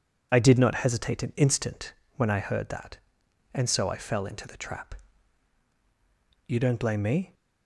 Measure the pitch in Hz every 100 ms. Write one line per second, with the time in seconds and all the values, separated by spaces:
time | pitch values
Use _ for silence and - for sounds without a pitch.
0 | _ _ _ 127 120 123 123 - 131 120
1 | - 120 117 - 139 - - - - -
2 | _ - 113 101 - 107 104 - - -
3 | _ _ _ _ _ - 120 - 95 90
4 | - 107 98 107 - - - - - -
5 | - _ _ _ _ _ _ _ _ _
6 | _ _ _ _ - 117 127 120 117 107
7 | 101 156 185 _ _ _